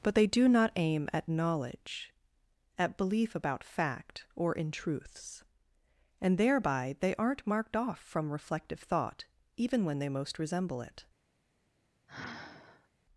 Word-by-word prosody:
But 210 - +2
they 215 -1 +8
do 245 +6 +6
not 230 -3 +7
aim 155 -4 +1
at 160 +1 -2
knowledge, 160 -5 -2 0.6
at 175 -1 0
belief 215 +4 +1
about - - -2
fact - - -4
or 170 -1 +1
in 160 -2 -3
truths; 155 -1 -7 0.8
and 185 -1 +4
thereby 145 - +3
they 185 0 +1
aren't 235 +2 -1
marked 220 +1 -1
off 225 0 -1
from 155 -3 -4
reflective 155 +2 -6
thought 455 - -2 0.3
even 240 -3 +1
when 145 -3 -1
they 140 0 -2
most 135 +3 -4
resemble 160 -4 -2
it. 120 - -14
175 Hz, 130 wpm, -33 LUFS, 155-220 Hz, 0.8 s, they